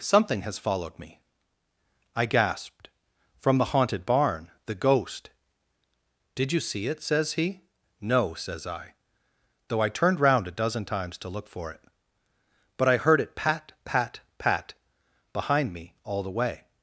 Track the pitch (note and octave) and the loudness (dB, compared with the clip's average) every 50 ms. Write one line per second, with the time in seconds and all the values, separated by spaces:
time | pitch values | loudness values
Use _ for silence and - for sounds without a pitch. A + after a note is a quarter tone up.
0 | - - - G#3 G#3+ - C3 G2 - A2 G2 - - G#2+ G2 F#2 E2+ E2 - - | 2 6 4 4 4 4 -2 -4 -4 -6 -8 -4 -4 -2 -2 -2 -4 -8 -10 -14
1 | E2 D#2+ - _ _ _ _ _ _ _ _ _ _ _ _ _ _ _ _ _ | -18 -18 -18 _ _ _ _ _ _ _ _ _ _ _ _ _ _ _ _ _
2 | _ _ _ A#2 A#2+ A2 C3 A#2+ G#2+ F#2+ - - - - _ _ - - _ _ | _ _ _ -4 -2 2 4 4 4 4 0 -6 -10 -16 _ _ -20 -20 _ _
3 | _ _ _ _ _ _ _ _ - C#3 C3+ C3 B2 - - C#3 B2+ A2+ A2+ F#2 | _ _ _ _ _ _ _ _ 2 4 4 4 2 2 2 2 2 2 0 -6
4 | F2+ - A#2+ C#3 D3 B2 E2+ D#2+ E2+ E2+ _ _ _ - G#2+ F#2 - C3+ C#3 B2 | 0 2 2 2 2 2 0 -4 -10 -16 _ _ _ -10 -6 0 4 4 4 4
5 | F2 - - - _ - _ _ _ _ _ _ _ _ _ _ _ _ _ _ | 2 -4 -12 -14 _ -20 _ _ _ _ _ _ _ _ _ _ _ _ _ _
6 | _ _ _ _ _ _ _ - C3+ C3+ E3+ D#3+ - - - G#2 G2 B2 D#3 D#3 | _ _ _ _ _ _ _ -4 -2 0 0 -2 -2 -4 -6 -4 -4 -4 -6 -6
7 | - - D3+ D3+ D#3 D3+ - - D#3+ F3+ G3 - _ _ _ _ _ _ _ _ | -2 0 0 0 0 -2 -2 -2 -2 -2 -4 -8 _ _ _ _ _ _ _ _
8 | G#2 G#2+ B2+ B2+ G#2+ E2+ E2 - - - F2 D#2+ - F2+ E2+ E2 - - _ _ | -2 2 2 2 2 0 -4 -10 -10 -10 -10 -8 -8 -8 -10 -10 -12 -16 _ _
9 | _ _ _ _ _ _ _ _ _ _ _ _ _ _ A#2 A2 A2 G#2+ - - | _ _ _ _ _ _ _ _ _ _ _ _ _ _ 0 0 0 0 0 2
10 | E3 F3+ F#3 C#3+ C#3+ C#3 C3+ A#2+ F#2+ F2+ F2+ - A2 A2+ A2 A#2 G2+ - A2 G2 | 2 2 4 6 4 6 6 4 0 -4 -4 -4 -4 -2 -2 -4 -6 -4 -4 -6
11 | F#2 F2+ - - - F#2+ F2+ G#2 - - - F2+ E2+ D#2+ D#2 - _ _ _ _ | -6 -8 -10 -10 -10 -8 -8 -10 -10 -10 -12 -10 -10 -10 -10 -12 _ _ _ _
12 | _ _ _ _ _ _ _ _ _ _ _ _ _ _ _ - C3 B2+ B2+ A#2 | _ _ _ _ _ _ _ _ _ _ _ _ _ _ _ 0 2 2 2 4
13 | - D#3 D#3+ C#3+ A2+ - _ - - D#3 D#3+ D#3+ _ - _ _ _ - - C3 | 4 4 4 4 2 -4 _ -4 -2 -2 -2 -2 _ -18 _ _ _ -2 -2 -2
14 | A#2+ A2+ - - _ _ _ _ - B2 F#2+ E2+ - - - _ _ _ _ _ | -2 -2 -10 -20 _ _ _ _ 0 0 0 0 -4 -12 -20 _ _ _ _ _
15 | _ _ _ _ _ _ _ G2+ - - C#3+ D3+ D3 G#2 F2 E2+ D#2+ E2+ _ _ | _ _ _ _ _ _ _ -6 -2 0 0 0 0 -2 -6 -10 -14 -16 _ _
16 | _ G#2+ G2+ G2+ F#2+ F#2+ F#2 A2 B2 A#2 E2 - _ _ _ _ | _ -6 -6 -4 -4 -4 -2 -2 -2 -2 -4 -8 _ _ _ _